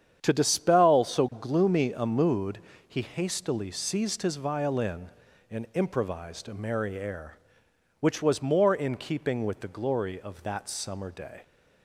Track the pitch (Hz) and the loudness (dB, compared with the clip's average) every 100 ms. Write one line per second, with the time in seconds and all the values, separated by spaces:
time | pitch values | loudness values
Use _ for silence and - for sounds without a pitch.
0 | _ _ - 139 143 - - 175 175 143 | _ _ 0 2 2 2 6 8 8 8
1 | 117 - 131 113 120 156 190 175 127 - | 4 2 0 -2 -2 2 4 4 2 0
2 | 117 117 170 110 98 101 - - _ 139 | -2 2 2 2 -2 -8 -16 -20 _ -6
3 | 117 - 180 - - 117 196 - - 196 | -6 -6 -4 -4 -4 -4 -4 -6 -4 -2
4 | 220 - 185 143 139 147 143 127 107 85 | -2 -2 -4 -2 -4 -2 0 0 -2 -4
5 | 90 - _ _ _ 113 113 165 185 135 | -12 -20 _ _ _ -10 -4 -2 0 -2
6 | 98 85 85 85 - 101 110 113 104 95 | -2 -6 -10 -14 -12 -8 -4 -2 -2 -4
7 | 101 87 78 - _ _ _ _ _ _ | -8 -8 -12 -20 _ _ _ _ _ _
8 | 156 - 151 139 135 165 202 190 139 120 | 0 2 0 2 2 4 4 4 -2 -4
9 | - 156 - 123 107 95 98 92 127 127 | -4 -4 -2 0 -2 -4 -8 -6 -2 -2
10 | 95 92 101 85 104 101 - - - 98 | -2 -6 -12 -10 -6 -6 -8 -10 -8 -8
11 | 95 87 73 - - _ _ _ | -10 -10 -14 -16 -20 _ _ _